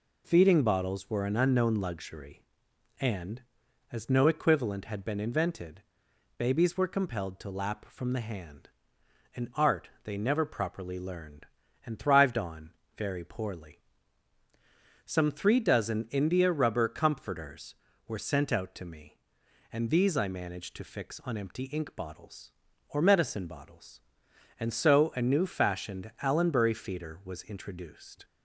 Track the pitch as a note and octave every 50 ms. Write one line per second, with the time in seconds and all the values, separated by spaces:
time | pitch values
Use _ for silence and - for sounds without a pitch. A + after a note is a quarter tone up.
0 | _ _ _ _ _ - E3+ F3 F#3 F#3+ F3+ D#3+ B2+ A2 G2 F#2 F#2 F#2 G2 G2
1 | - _ A2 G2+ G2 G2+ G#2 A2+ C3 C3+ B2+ B2 A#2 A#2 A2+ G#2 F#2+ F2+ F2 E2
2 | - - - D2+ C#2 D2 D2 - _ _ _ _ _ _ _ _ _ _ _ _
3 | C#3 B2+ G#2+ F#2 F2 F#2 A2+ A#2+ - _ _ _ _ _ _ _ _ _ - A2+
4 | - - C3 C3 C3 D#3 D#3+ - - E3 D#3 C#3+ C3 G#2 G2+ G2 F#2 - G#2+ G2
5 | F#2+ A2 G#2 G2+ G#2 A2+ A#2+ D3+ E3 F3 E3+ - E2+ D#2 D#2 - _ _ _ _
6 | _ _ _ _ _ _ _ _ A#2+ B2 C3 D3+ F3 F3 - - F#3 F3+ - G3
7 | F#3+ E3+ A#2 A2 G2 G2 F#2 - - G2+ F#2+ F#2+ G2 G2+ G#2+ - - - - -
8 | B2+ B2 B2+ B2+ A2 A2 A2+ F#2+ F2 D#2 C#2+ C#2+ _ - _ _ _ _ _ _
9 | _ _ _ _ _ _ _ B2 B2 - - - D3+ C#3+ G#2 E2+ - - _ _
10 | _ G#2+ G2+ G2+ G#2 B2 D3 D3+ D#3 D3+ - - G2 F2+ - - F#2 F2+ F2+ F#2
11 | F#2 F#2 F2+ E2+ D#2+ D2+ D2 D2 - _ _ _ _ _ _ _ _ B2 A2+ -
12 | - D3 C#3 C#3 C#3 C3 A2+ A2+ F2+ E2+ D#2+ D#2+ D#2+ D#2+ _ _ _ _ _ -
13 | G#2+ G2+ F#2+ F2 E2+ _ - - A2 G#2 F#2+ E2 D#2 D2+ - _ _ _ _ _
14 | _ _ _ _ _ _ _ _ _ _ _ _ _ _ _ _ _ _ _ _
15 | _ - - F3+ D3+ D3+ C#3+ - - G3+ A3+ B3+ G#3+ F3+ C3+ A#2 G#2 G#2+ A2 G#2+
16 | A2 - - C#3 D3 D#3+ F3 F3+ F3+ F#3 E3+ D3 B2+ A#2 G#2 A#2+ A#2 A2+ - -
17 | D#3+ D3+ D3 - - - F2+ E2 D#2 D2 C#2+ - - - - _ _ _ _ _
18 | _ - A2+ G#2 - - - C#3+ D3 - A#2+ G2 F#2 - _ - F#2 F2 D#2+ D2+
19 | D#2 E2+ _ _ _ _ _ _ _ _ _ _ _ _ - A2+ A#2 A2+ C#3+ F3
20 | G3 G3+ D#3 C3+ G#2 F#2+ F#2 F#2 F2+ F2 F2 F2+ - - _ - - - - -
21 | F2+ _ - - - B2+ A#2 G#2 G2 F#2 - - C3+ C3 C#3+ D#3 D#3 - _ -
22 | E2+ D#2 D#2 - - - - - - - _ _ _ _ _ _ _ _ - C#3+
23 | E3 F#3+ G3+ F3 D3+ - - G#2 F#2 D#2+ E2 C#2+ C#2+ - - - - - - -
24 | _ _ _ _ _ _ _ _ _ _ _ _ A#2 A2+ - - - D3 C#3+ C#3+
25 | D#3 D#3+ - B2+ A#2+ B2 C3+ D#3 F#3+ F3+ - - A#2+ G#2 G2 - - - G2 F#2+
26 | F#2 A2+ _ - - C3+ C#3 E3 F3 F3 C#3+ B2+ A2+ A2+ A2 - - - F#2 F2
27 | E2 D#2+ E2 F2+ G2 F#2 F#2 - - - G#2 F#2+ - - F#2 F2 F2 E2 - -
28 | - - - _ - _ _ _